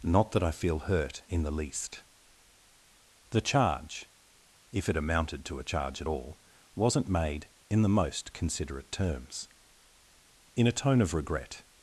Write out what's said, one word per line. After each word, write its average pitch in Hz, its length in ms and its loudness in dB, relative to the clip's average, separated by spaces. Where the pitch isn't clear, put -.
Not 95 280 4
that 90 120 2
I 85 80 2
feel 80 280 0
hurt 78 500 0
in 85 140 0
the 76 80 -2
least. - 520 -6
The 113 120 2
charge 78 680 0
if 98 160 -2
it 78 100 0
amounted 78 480 0
to 67 140 -8
a - 40 -10
charge 67 380 -4
at 82 80 -4
all 71 320 -6
wasn't 120 340 2
made 80 400 0
in 107 120 4
the 107 80 4
most 95 440 0
considerate 69 580 -6
terms; 73 580 -4
in 120 120 6
a 120 60 6
tone 131 280 4
of 90 120 2
regret. 71 500 -4